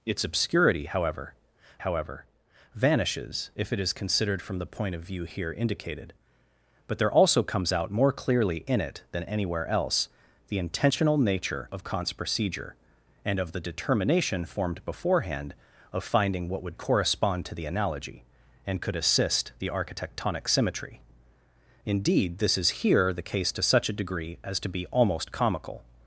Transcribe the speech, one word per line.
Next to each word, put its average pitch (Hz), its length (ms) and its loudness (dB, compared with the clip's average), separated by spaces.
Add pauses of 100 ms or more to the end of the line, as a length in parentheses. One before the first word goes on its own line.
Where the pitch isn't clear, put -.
Its 107 180 -2
obscurity, 101 600 2
however 78 500 -2 (400)
however, 78 500 -4 (480)
vanishes 113 800 0
if 104 180 -2
it 104 80 -2
is 92 120 -2
considered 101 500 -2
from 95 160 -6
the 87 80 -4
point 98 280 -4
of 82 100 -8
view 90 200 -6
here 82 280 -6
indicated, 95 600 -4 (760)
but 110 120 -2
there 107 140 4
also 170 300 8
comes 95 300 0
out 85 180 0
more 127 220 4
clearly 107 540 2
in 127 140 2
it 73 220 -4 (100)
than 87 120 -2
anywhere 90 420 -2
else 82 420 0 (400)
the 98 100 -2
intentional 139 580 2
nature 95 560 0
of 95 120 -8
Kant's - 280 -2
procedure, - 640 -4 (500)
and 98 140 0
of 90 140 -2
the 92 80 -4
determination 101 840 0
formed 87 400 -4
beforehand 85 680 -2 (380)
of 92 120 -4
finding 95 440 0
what 90 140 -4
would 85 140 -8
correspond 98 680 0
to - 80 -8
the 85 100 -6
analogy, 85 600 -4 (420)
and 95 160 -2
could 92 140 -2
assist - 640 0
the 92 100 -2
architectonic - 760 -4
symmetry; - 540 0 (840)
indeed 101 520 2
this 101 200 2
is - 260 0
here 98 300 6
the 90 80 -4
case - 300 -2
to 92 100 -4
such - 260 4
a 107 60 -4
degree 87 500 -4
as 98 160 -4
to - 80 -4
be 90 200 -4
almost 107 440 2
comical. 90 520 -2 (220)